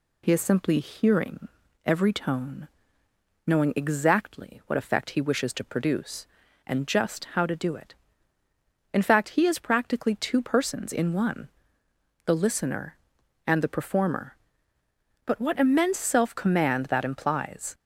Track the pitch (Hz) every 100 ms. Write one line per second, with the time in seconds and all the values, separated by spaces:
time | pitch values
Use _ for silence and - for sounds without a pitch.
0 | _ _ - 170 - 190 - 151 - -
1 | 220 202 - - - _ _ _ - 160
2 | 202 202 - 131 131 135 151 _ _ _
3 | _ _ _ _ - 160 147 139 143 143
4 | 156 196 - - - - _ 139 - -
5 | - - 139 139 127 - - 123 151 123
6 | - - - _ _ _ - 131 139 208
7 | - - - - 175 165 175 139 - -
8 | _ _ _ _ _ _ _ _ _ 202
9 | 196 214 208 - 349 330 - 233 247 247
10 | - 208 - 254 240 240 - - - -
11 | 170 175 226 - - _ _ _ _ _
12 | _ _ - 165 208 - 143 - - _
13 | _ _ _ _ - 160 156 - - 196
14 | 190 139 139 _ _ _ _ _ _ _
15 | _ _ - - 254 349 262 277 359 381
16 | - 254 233 - 190 180 147 127 131 127
17 | 131 135 147 151 - - - -